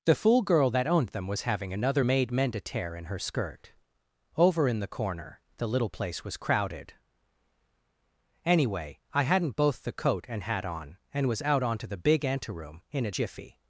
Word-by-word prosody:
The 160 - +7
fool 235 +4 +5
girl 160 - +4
that 125 +2 +1
owned 165 - +3
them 95 -1 -6
was 100 +1 -2
having 100 -5 -2
another 130 +8 +2
maid 130 -1 +3
mend 130 -1 +1
a 105 - -3
tear 85 -2 -5
in 85 0 -10
her 95 +2 -5
skirt, - - -5 0.6
over 165 -3 +5
in 115 -3 0
the 100 - -3
corner; 90 -7 -6 0.2
the 120 - -3
little 120 -1 0
place 90 -1 -5
was - - -6
crowded. - - -1 1.5
Anyway, 110 - +2
I 145 0 +3
hadn't 170 -1 +2
both 150 -3 +2
the - - -5
coat - - 0
and 110 -5 -5
hat 95 - -2
on 80 -1 -8
and 140 -1 0
was 115 -4 -1
out 145 -3 +2
onto 115 -3 -2
the 100 - -6
big 150 - +3
anteroom 85 - -5
in 140 -4 -1
a 105 - -2
jiffy. 100 - -5
120 Hz, 195 wpm, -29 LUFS, 95-145 Hz, 1.5 s, The